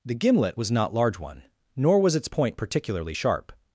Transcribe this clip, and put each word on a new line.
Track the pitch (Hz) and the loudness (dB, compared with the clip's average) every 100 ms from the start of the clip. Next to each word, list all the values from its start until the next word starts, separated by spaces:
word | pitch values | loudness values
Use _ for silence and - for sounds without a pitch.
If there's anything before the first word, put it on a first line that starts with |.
The | 120 | -6
gimlet | 120 240 233 98 - | 0 4 4 2 -2
was | 107 | -2
not | 117 107 | 0 0
large | 113 120 95 | 0 0 -2
one, | 73 69 - _ _ - | -12 -14 -20 _ _ 0
nor | 143 202 | 2 4
was | 190 156 | 4 0
its | - | -4
point | - 120 - | -2 -2 -2
particularly | - 156 - 92 80 | -4 -4 -4 -6 -4
sharp. | 87 127 95 - - _ | -4 -2 -2 -6 -20 _